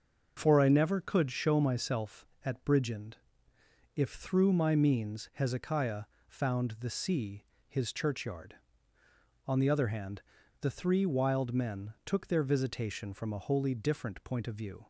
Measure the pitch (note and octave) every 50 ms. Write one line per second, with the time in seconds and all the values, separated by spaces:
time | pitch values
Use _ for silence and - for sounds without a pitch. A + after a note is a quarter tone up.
0 | _ _ _ _ _ _ _ - - D#3 D3+ D3 C#3 C3+ C#3 D3 D#3 D#3+ G3 F#3+
1 | - - - F#3 D#3 B2+ - - - D#3+ D3+ D3+ D3 C3+ B2 A#2 - - C3 A2+
2 | A2 G#2 - - - _ _ _ - C3+ B2 - _ - C#3+ C#3+ B2+ A2+ A2+ G#2
3 | G#2 A2 - _ _ _ _ _ _ _ _ _ _ _ _ _ _ _ _ D#3
4 | C#3 - - - - - - F#3 F#3+ G3 F#3 E3+ D#3+ D#3 D#3 D3+ D3 D3 C3+ A#2
5 | A2 G#2 G#2+ A2 - - _ - C#3 B2 B2 B2 - - D#3 D3+ C3+ A#2 G#2+ G#2
6 | G#2 _ _ _ _ _ - - C#3+ C3 B2+ B2 B2 A#2+ A2 G#2+ A#2+ A#2+ - -
7 | - - F#3 C#3+ A2 G2+ G2+ G#2 _ _ _ _ _ _ - C#3 A#2+ - - -
8 | - D3+ C3 - - A2+ F2+ E2 - G2 - - _ _ _ _ _ _ _ _
9 | _ _ _ _ _ _ _ _ _ - C3+ C3 C3+ C#3 D3 D3 C3 G#2 A2 G#2+
10 | G2 F#2+ G2+ G2 _ _ _ _ _ _ _ _ - C#3 - - - F3+ F#3 F#3+
11 | G3 F#3 C3+ C3 C3 C3+ C3+ C3+ C3+ A#2+ A#2+ B2+ B2 A2+ G2+ G2 G2 G#2+ - _
12 | _ - - G3 - - F3 D#3+ C#3+ C3 C#3+ C3 C3 B2 - - A#2 G#2 - -
13 | - G2+ F#2+ - A2+ A2 G#2 G2 - - C#3 C#3 C3+ C3+ B2+ A2+ G2+ D3 D3+ -
14 | - A2+ F#2 - _ - B2+ A#2+ A2 A#2+ G#2+ G#2+ A2 G2 F#2 F2 -